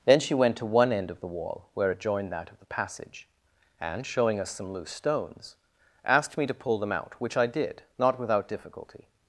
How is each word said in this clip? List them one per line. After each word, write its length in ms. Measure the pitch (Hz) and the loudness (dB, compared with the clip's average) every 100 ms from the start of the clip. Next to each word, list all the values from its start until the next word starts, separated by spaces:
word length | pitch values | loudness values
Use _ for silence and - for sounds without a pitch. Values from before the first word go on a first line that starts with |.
Then 140 | - 147 | 8 6
she 140 | - | 6
went 220 | 139 123 113 | 4 4 2
to 80 | |
one 260 | 113 113 123 | 2 4 4
end 200 | 104 92 | 2 -4
of 80 | 87 | -8
the 80 | 90 | -8
wall 420 | 85 80 - _ | -8 -8 -10 _
where 180 | - 98 | -2 0
it 100 | 92 | 0
joined 320 | 107 101 98 | -2 -2 -4
that 180 | 85 82 | -8 -10
of 100 | - | -18
the 60 | - | -10
passage, 640 | - 98 - - - - _ _ _ _ _ | -6 -6 -8 -16 -18 -20 _ _ _ _ _
and, 260 | 82 90 120 | -8 -6 -4
showing 340 | - 117 104 | 2 2 2
us 100 | 92 | -4
some 220 | - 95 | -8 -8
loose 200 | 95 80 | -8 -10
stones, 640 | - 147 147 85 - - - _ _ _ _ - | -6 -2 -2 -4 -12 -20 -20 _ _ _ _ 2
asked 320 | 135 - - | 2 2 -4
me 80 | 135 | -2
to 80 | |
pull 240 | 131 131 110 | -2 -2 0
them 140 | 101 | 0
out, 220 | 92 - - | -2 -4 -8
which 180 | 117 131 | -2 2
I 100 | 120 | 2
did, 360 | 151 135 - _ - | 0 -4 -6 _ 0
not 200 | 127 123 | 0 2
without 300 | 117 104 95 | 0 0 0
difficulty. 640 | 101 92 - - - _ _ | -10 -10 -16 -16 -20 _ _